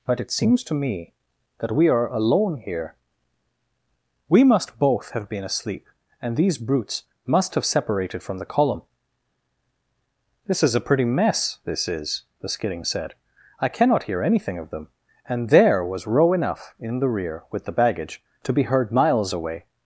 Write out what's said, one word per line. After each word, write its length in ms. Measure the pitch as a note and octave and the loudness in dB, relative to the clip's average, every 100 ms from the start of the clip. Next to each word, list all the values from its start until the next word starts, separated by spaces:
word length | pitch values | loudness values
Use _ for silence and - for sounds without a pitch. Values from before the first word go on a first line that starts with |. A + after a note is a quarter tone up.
"But 140 | - B2 | -2 -4
it 120 | - | -2
seems 320 | - A3 B3 | 0 2 2
to 100 | - | 0
me 400 | D3 C#3 F#2 E2+ _ _ _ _ _ | -4 -2 -6 -10 _ _ _ _ _
that 120 | A2 | -4
we 160 | A#2 E3 | 2 4
are 240 | A#2+ A#2 | 4 0
alone 460 | A#2 A2 E3 G#3 D3 | 0 2 2 0 -4
here. 380 | G2+ E2+ D#2+ _ _ _ _ _ _ _ _ _ _ _ _ _ _ | -6 -6 -8 _ _ _ _ _ _ _ _ _ _ _ _ _ _
We 160 | F#3+ | 6
must 360 | C4+ G#3+ - - | 8 4 0 0
both 320 | C#3 A#2 - | 0 2 -2
have 180 | A#2 G2+ | -8 -6
been 140 | G2+ | -8
asleep, 440 | G2 - A2 F#2+ _ _ _ _ | -6 -6 -6 -8 _ _ _ _
and 160 | A#2+ | -6
these 220 | A#2 G3 C3+ | 0 0 0
brutes 460 | A#2 C3+ G#2+ - _ _ - | 0 -2 -2 -10 _ _ 0
must 260 | D#3+ F#3 | 0 2
have 100 | C#3+ | -2
separated 580 | - C#3+ - G2+ F#2 F2+ | 0 -2 0 -2 -2 -6
from 160 | - F#2+ | -8 -8
the 60 | |
column." 360 | F2+ - D3 E2+ _ _ _ _ _ _ _ _ _ _ _ _ _ _ _ _ - | -4 0 0 0 _ _ _ _ _ _ _ _ _ _ _ _ _ _ _ _ -6
"This 160 | F#3+ | 0
is 100 | C#3 | 2
a 80 | A#2 | 0
pretty 240 | - C3+ | 0 0
mess, 540 | A#2+ C3+ A3 - - - | 2 2 0 0 -4 -8
this 220 | - D#2 - | -8 -6 -4
is!" 360 | E2 D2+ - _ _ | -6 -6 -10 _ _
the 80 | G2+ | -10
skidding 340 | - G#2+ E2+ | -6 -6 -6
said. 300 | - F#2 D#2 - _ _ _ _ | -6 -6 -8 -14 _ _ _ _
"I 100 | C3+ | -6
cannot 340 | - B3+ G3 | 2 2 2
hear 200 | - F2+ | 0 -2
anything 340 | B2+ G#3 - F2 | 2 0 0 -8
of 140 | D#2 | -10
them, 160 | D#2 D#2 _ _ _ - | -12 -12 _ _ _ -8
and 240 | B2 A2+ | -6 6
there 340 | D3+ A3 G2 | 6 6 2
was 220 | F2+ F#2 G#2 | -2 -6 -2
row 260 | B2 E3+ | 2 4
enough 400 | F#3 A#2 E2 - _ | 2 -2 -6 -12 _
in 180 | A2+ B2 | -6 -2
the 120 | C3 | -2
rear 340 | G#2+ F2+ D#2+ _ | -2 -4 -6 _
with 140 | G2+ | -8
the 60 | - | -4
baggage 520 | F2 A#2+ E2+ D#2+ - _ _ | 0 0 0 -10 -12 _ _
to 120 | - | -2
be 100 | B2+ | -2
heard 280 | B2+ C3 A2 | 0 0 0
miles 400 | A#2+ D#3 B2 G2 | 2 2 2 0
away. 340 | F2+ D#2+ E2+ _ _ | -4 -6 -8 _ _